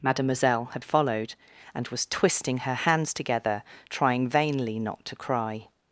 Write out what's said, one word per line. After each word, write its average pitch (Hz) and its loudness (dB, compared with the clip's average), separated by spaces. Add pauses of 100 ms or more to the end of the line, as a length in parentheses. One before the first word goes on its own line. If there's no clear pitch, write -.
Mademoiselle 131 2
had 123 -8
followed, 117 0 (400)
and 123 -6
was - -6
twisting - 0
her 131 -4
hands 160 2
together, 113 -2 (260)
trying 127 2
vainly 135 0
not 107 -6
to - -12
cry. 110 -4 (220)